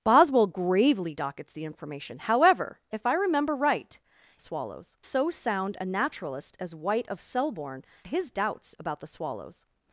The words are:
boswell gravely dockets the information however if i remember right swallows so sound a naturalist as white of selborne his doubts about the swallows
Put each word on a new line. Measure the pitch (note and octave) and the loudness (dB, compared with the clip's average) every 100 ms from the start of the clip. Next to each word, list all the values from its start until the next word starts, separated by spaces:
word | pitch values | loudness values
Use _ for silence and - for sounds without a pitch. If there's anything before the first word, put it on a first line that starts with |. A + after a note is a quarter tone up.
boswell | A3 B3 E4 C4 G3+ | 8 8 8 6 4
gravely | F#3+ F3+ F#3 C4+ G#3+ E3 | 2 2 4 4 4 -2
dockets | D3 C#3+ C#3+ D3+ | -4 -6 -6 -12
the | D#3 | -8
information | D#3 D3+ D3+ C#3+ - C#3 | -10 -8 -10 -10 -12 -8
however | - A#3 E4+ A3+ D#3 - _ | 0 6 6 6 -2 -8 _
if | A3 | -4
i | A#3+ | 0
remember | D#4+ G4 D4 D4 | 2 2 2 0
right | C#4 C#4+ F#3 - - _ _ _ - | 0 2 0 -4 -20 _ _ _ -20
swallows | - D#3+ A2+ D2 - - | -10 -6 -6 -10 -14 -16
so | - C4 D#4 | -4 -2 0
sound | D#4+ A#3+ G3 G3 G3+ | -2 -2 -2 -2 -4
a | F#3+ | -4
naturalist | F#3+ C4 - D#3+ C3+ - - | 0 -2 -4 -8 -8 -10 -10
as | F3+ | -10
white | D#3+ E3 A3 - | -6 -2 -2 -2
of | F3 | -8
selborne | - B3 D4+ F#3 C#3+ C3 - - F3 | -4 -2 -2 -4 -8 -10 -14 -20 -6
his | D4+ D4+ | -4 -4
doubts | - G#3 - - - | -2 -2 -4 -12 -10
about | D#3+ D3+ | -8 -6
the | D3+ | -10
swallows | - D#3 A2 C#2+ - _ _ _ | -8 -6 -6 -10 -16 _ _ _